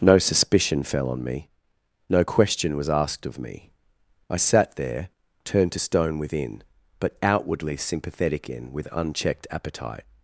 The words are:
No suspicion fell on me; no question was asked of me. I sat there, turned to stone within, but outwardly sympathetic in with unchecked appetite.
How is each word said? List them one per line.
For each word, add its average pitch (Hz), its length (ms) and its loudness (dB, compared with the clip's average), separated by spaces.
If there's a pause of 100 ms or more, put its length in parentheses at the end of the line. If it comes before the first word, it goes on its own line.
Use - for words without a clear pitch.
No 92 140 10
suspicion 82 640 2
fell 69 260 -2
on 64 140 -6
me; 64 260 -8 (600)
no 90 140 4
question 87 560 0
was 71 100 -4
asked 76 380 -2
of 65 120 -8
me. 55 340 -14 (580)
I 87 80 -2
sat - 400 2
there, 67 340 -6 (340)
turned 95 300 2
to 90 60 -6
stone 82 420 0
within, 69 440 -6 (360)
but - 220 -4
outwardly 80 560 0
sympathetic 78 720 -4
in 62 240 -12
with 76 180 -8
unchecked 80 600 -4
appetite. 57 540 -8 (180)